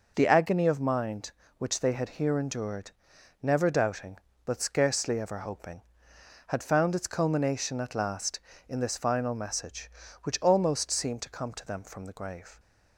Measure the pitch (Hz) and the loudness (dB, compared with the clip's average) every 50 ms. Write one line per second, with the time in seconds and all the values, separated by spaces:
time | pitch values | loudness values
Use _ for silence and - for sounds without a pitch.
0 | _ _ _ - 139 - 147 165 165 - 185 175 170 165 151 143 139 131 127 123 | _ _ _ 4 6 8 8 6 6 4 2 4 4 4 2 2 2 0 2 2
1 | 117 110 107 104 - - _ _ _ _ _ _ 131 127 - - - 131 123 127 | 0 -2 -4 -6 -8 -14 _ _ _ _ _ _ -6 -4 -4 0 0 0 0 0
2 | 127 - - - 151 151 147 143 139 139 131 123 110 104 104 98 95 - _ _ | -4 -6 -4 -2 0 0 2 0 -2 -4 -4 -4 -4 -4 -6 -6 -10 -12 _ _
3 | _ _ - - - - _ _ - 135 143 147 170 175 147 147 117 107 98 - | _ _ -20 -20 -20 -20 _ _ 2 2 2 4 4 2 4 4 2 2 0 -4
4 | - 95 98 - _ _ _ _ _ - 123 - - - - 147 139 139 135 - | -12 -14 -14 -16 _ _ _ _ _ -4 -4 -2 -4 -2 4 4 4 4 4 0
5 | - - 117 113 110 - 104 98 98 110 101 - - - 85 92 _ _ _ _ | 0 0 -2 -2 -2 -6 -8 -8 -6 -8 -10 -10 -10 -12 -12 -14 _ _ _ _
6 | _ - - - - - - - - - - 131 - - 156 151 165 175 175 180 | _ -20 -20 -20 -20 -20 -20 -20 -6 -4 -4 -4 0 2 4 4 4 2 0 -2
7 | - - - - 165 156 156 147 143 139 139 131 - - 131 123 123 123 - 113 | -4 -4 -2 0 2 2 2 2 2 0 0 -2 -4 -6 -4 -6 -6 -4 -2 -2
8 | 104 101 98 95 - - - - _ - - - _ - 131 127 123 117 - - | -2 -2 -2 -4 -6 -8 -8 -8 _ -20 -20 -20 _ -8 -4 -2 -2 -2 -4 -2
9 | - 120 123 123 123 123 120 113 107 101 - - - 95 - - - - - - | 0 0 2 2 0 -2 -4 -4 -6 -6 -6 -6 -8 -8 -12 -14 -16 -16 -20 -20
10 | - - - - - 147 - - - 180 185 196 185 160 147 - - - - - | -20 -20 -20 -8 -6 -6 -4 2 4 4 6 6 4 2 2 0 -2 -4 -4 -2
11 | - 131 120 117 - - - - 127 120 113 - - - 101 95 95 - - 101 | -2 -4 -4 -6 -8 -12 -8 -8 -8 -8 -8 -10 -8 -8 -8 -8 -8 -12 -12 -12
12 | 95 95 95 - 98 95 92 85 87 - - - _ _ _ _ _ _ _ | -12 -12 -10 -8 -8 -8 -8 -10 -14 -20 -20 -20 _ _ _ _ _ _ _